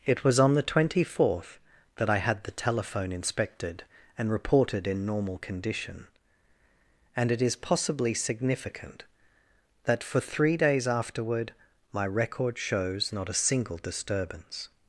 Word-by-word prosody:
It 130 0 +2
was 135 -2 +6
on 135 +2 +8
the 145 - +4
twenty 160 +4 +3
fourth - - 0 0.4
that 115 -1 0
I 105 - +5
had 110 +2 0
the - - -8
telephone 105 -5 -2
inspected 90 -1 -3 0.3
and 110 -2 -1
reported 110 -2 +2
in 95 0 -2
normal 100 -3 -3
condition, 95 +3 -6 1.1
and 120 -1 +2
it 120 +1 +1
is 125 -1 +3
possibly 155 -5 0
significant 130 +4 -3 0.8
that - - +2
for - - +1
three 155 +2 +2
days 140 -5 +4
afterward 115 -1 -2 0.4
my 100 -1 -1
record 115 +4 -1
shows 100 -1 -1
not 95 -3 -5
a - - -6
single 105 -3 +2
disturbance. 95 +2 -6
115 Hz, 135 wpm, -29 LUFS, 100-130 Hz, 1.1 s, on